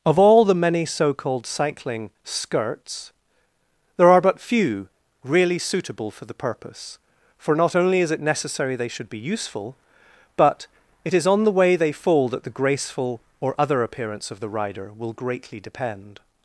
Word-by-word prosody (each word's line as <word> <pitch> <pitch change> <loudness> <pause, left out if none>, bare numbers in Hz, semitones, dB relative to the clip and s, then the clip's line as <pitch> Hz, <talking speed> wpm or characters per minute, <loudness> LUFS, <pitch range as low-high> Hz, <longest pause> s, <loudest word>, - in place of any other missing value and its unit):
Of 160 +1 +3
all 215 +4 +9
the 195 -2 +4
many 170 -1 +1
so 150 -2 +1
called 130 -4 -5
cycling 130 -7 -5
"skirts," - - -5 0.9
there 175 -1 +9
are 180 0 +9
but 190 0 +2
few 110 - -1 0.4
really 175 +5 +2
suitable 165 - -4
for - - -17
the - - -13
purpose, - - -9 0.4
for 155 - 0
not 170 +2 +2
only 185 +1 +4
is 175 -2 +1
it 160 - -2
necessary 150 -3 -2
they 120 -1 -4
should 120 0 -11
be 110 - -10
useful, 200 - -7 0.6
but - - +4 0.4
it - - -5
is 180 0 +3
on 200 +3 +4
the 215 - +4
way 185 -2 +5
they 165 -3 +1
fall 145 -4 +2
that 130 - -6
the - - -11
graceful 130 -1 -3 0.2
or 135 0 -3
other 145 -4 +2
appearance 110 -2 -7
of - - -13
the 110 - -8
rider 105 -2 -7
will 115 -1 -8
greatly 125 -2 -8
depend. 105 -3 -10
145 Hz, 170 wpm, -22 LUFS, 120-175 Hz, 0.9 s, all